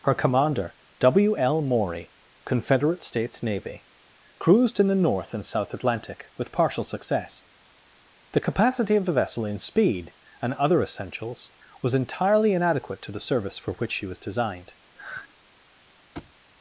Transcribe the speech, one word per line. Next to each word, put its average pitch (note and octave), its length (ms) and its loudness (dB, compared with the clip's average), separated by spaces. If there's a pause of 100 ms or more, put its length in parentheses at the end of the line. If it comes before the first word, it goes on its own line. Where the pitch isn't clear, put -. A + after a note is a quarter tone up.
Her C3+ 120 2
commander, B2+ 600 0 (200)
W G3+ 400 4
L C#3+ 240 2
Maury, G2+ 500 -2 (320)
Confederate C3+ 600 0
States - 400 -4
Navy, G#2+ 420 -4 (520)
cruised A3 420 4
in G3 80 6
the G3 80 2
North A#2+ 380 2
and G#2+ 100 -4
South - 300 -2
Atlantic A#2 640 -4
with - 140 -4
partial D3 320 0
success. - 600 -4 (880)
The - 80 2
capacity G#3+ 560 0
of G3+ 80 2
the F3 80 0
vessel A#2+ 320 0
in G#2 140 -4
speed G2+ 560 0 (260)
and B2 140 -2
other D3 280 2
essentials G#2 680 -6 (300)
was B2 120 0
entirely G3+ 600 2
inadequate E3+ 480 0
to - 100 -12
the G2+ 80 -8
service G#2 380 -2
for - 160 -6
which - 180 -4
she - 140 -4
was F#2 120 -8
designed. G2 560 -6 (1900)